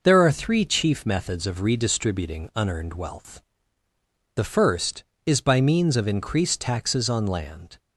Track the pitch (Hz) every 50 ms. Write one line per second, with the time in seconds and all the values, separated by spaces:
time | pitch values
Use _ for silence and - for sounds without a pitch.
0 | _ 180 190 185 175 160 147 - - - 226 226 190 - - - - 160 143 -
1 | - 113 98 92 - - 92 85 90 98 87 90 98 107 120 120 117 110 - -
2 | - 113 98 95 90 80 78 80 80 - _ 110 107 98 87 80 82 85 80 87
3 | 87 76 - - _ - - - _ _ _ _ _ _ _ _ _ _ _ _
4 | _ _ _ _ _ _ _ - 104 - - 214 214 139 90 85 - - - -
5 | _ _ _ _ _ - 151 - - 139 131 127 131 143 160 175 175 165 131 120
6 | 101 107 101 101 - - - 156 180 175 - - - - 123 123 - - - 131
7 | 113 117 120 113 107 98 92 87 76 73 76 82 87 - - _ _ _ _